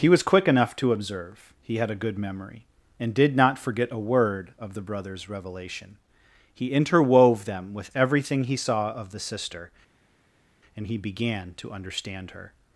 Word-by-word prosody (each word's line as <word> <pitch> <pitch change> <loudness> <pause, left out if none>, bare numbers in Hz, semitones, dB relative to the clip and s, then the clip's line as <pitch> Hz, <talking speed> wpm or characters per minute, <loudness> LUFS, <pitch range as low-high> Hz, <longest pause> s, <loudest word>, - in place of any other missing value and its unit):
He 155 - +6
was 175 -1 +7
quick 195 -1 +5
enough 125 -7 +4
to 125 -3 +2
observe; 100 -2 -9
he 115 - -6
had 115 -1 -1
a - - -5
good 110 0 -5
memory, 100 +2 -9 0.4
and 115 -2 -4
did 140 +3 +4
not 130 0 +5
forget 120 -2 -3
a 115 - -7
word 105 -5 0
of 110 -4 -13
the 105 - -9
brother's 95 -2 -10
revelation. 95 +1 -11 0.6
He 125 +1 -5
interwove 130 - +6
them 100 -2 -9
with 100 -1 -11
everything 135 0 +1
he 135 +1 -2
saw 110 -4 -1
of 110 -6 -12
the - - -12
sister, - - -8 1.1
and 105 -1 -9
he 115 +1 -5
began 100 -3 -5
to - - -13
understand 95 -1 -9
her. - - -17
110 Hz, 175 wpm, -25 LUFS, 100-130 Hz, 1.1 s, was